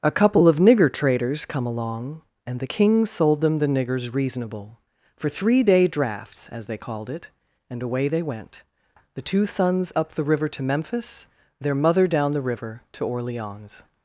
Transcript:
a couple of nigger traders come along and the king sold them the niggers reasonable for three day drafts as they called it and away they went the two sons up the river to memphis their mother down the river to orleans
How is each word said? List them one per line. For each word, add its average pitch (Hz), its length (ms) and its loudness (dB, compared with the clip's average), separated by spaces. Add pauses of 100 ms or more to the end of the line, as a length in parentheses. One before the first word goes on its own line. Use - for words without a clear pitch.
a 151 60 4
couple - 380 4
of 156 100 6
nigger 190 340 6
traders 131 540 -2
come 127 220 -4
along 117 560 -6 (240)
and 123 120 -6
the 131 60 -4
king 220 420 2
sold 151 360 2
them 156 180 2
the 147 80 2
niggers 127 480 -2
reasonable 117 640 -6 (380)
for 151 120 -4
three 233 360 2
day 185 260 6
drafts 110 640 -6
as 113 160 -10
they 113 100 -6
called 110 320 -8
it 147 220 -12 (400)
and 123 120 -8
away 127 280 -2
they 160 120 -2
went 120 400 -10 (520)
the 127 80 -10
two 202 240 0
sons 185 500 0
up 160 160 -2
the 160 100 -4
river 147 280 0
to - 120 -8
memphis 151 640 -4 (340)
their 143 120 0
mother 170 320 4
down 147 260 0
the 147 100 -2
river 117 400 -6 (100)
to - 140 -6
orleans 113 760 -8 (200)